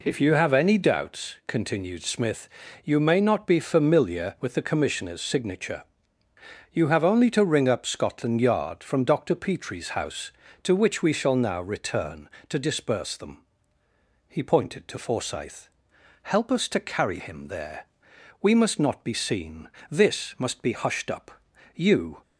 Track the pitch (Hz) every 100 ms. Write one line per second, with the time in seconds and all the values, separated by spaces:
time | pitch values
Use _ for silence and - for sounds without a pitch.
0 | 143 - 143 151 165 131 180 214 160 82
1 | 76 - - - - - 98 101 92 87
2 | - - 113 95 - - - - - 147
3 | 151 180 208 208 - 170 - 165 147 165
4 | 101 87 90 - 127 - - 156 139 -
5 | 92 85 - 143 110 87 - 76 - _
6 | _ _ _ _ - - _ 170 156 160
7 | 165 226 240 214 202 151 131 120 - -
8 | 107 - 120 117 123 95 73 87 - 135
9 | 127 147 - 170 - 170 - 87 - 95
10 | 73 - - _ - - - 185 214 -
11 | 165 143 143 131 117 90 90 101 - 110
12 | 78 78 73 - _ 147 156 - - 104
13 | - - 73 69 _ _ _ _ _ _
14 | _ _ _ - 127 156 92 - - -
15 | - 110 - 82 76 - - _ _ _
16 | _ _ - 202 226 254 - 196 - -
17 | 127 87 - 76 71 90 76 76 - _
18 | _ - - _ 196 226 220 - 143 -
19 | - 107 - 107 80 80 80 - - 151
20 | 208 - - - 123 - 131 104 135 -
21 | - - - - _ _ - - 180 143
22 | 82 73 _